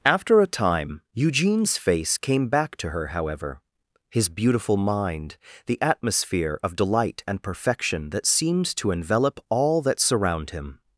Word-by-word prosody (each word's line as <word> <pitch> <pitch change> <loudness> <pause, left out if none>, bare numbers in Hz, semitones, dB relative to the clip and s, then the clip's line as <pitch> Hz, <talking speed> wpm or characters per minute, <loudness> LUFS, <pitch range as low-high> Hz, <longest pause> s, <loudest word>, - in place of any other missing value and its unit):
After 210 +3 +6
a 200 - +3
time, 80 - -2
Eugene's 170 - +2
face 80 -1 +1
came 135 -1 0
back 150 +5 0
to - - -6
her, 80 -2 -5
however, 75 -3 -7 0.5
his 110 -6 +1
beautiful 110 +3 0
mind, 100 -7 -3 0.3
the - - -3
atmosphere 80 -5 0
of 90 -3 -4
delight 105 +2 -1
and 100 0 -5
perfection 80 -5 -3
that - - -5
seemed 175 +2 +3
to 100 -3 -1
envelop 110 - 0
all 155 +5 +2
that 135 - 0
surround 90 - +1
him. 70 -1 -12
100 Hz, 150 wpm, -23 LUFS, 80-135 Hz, 0.5 s, After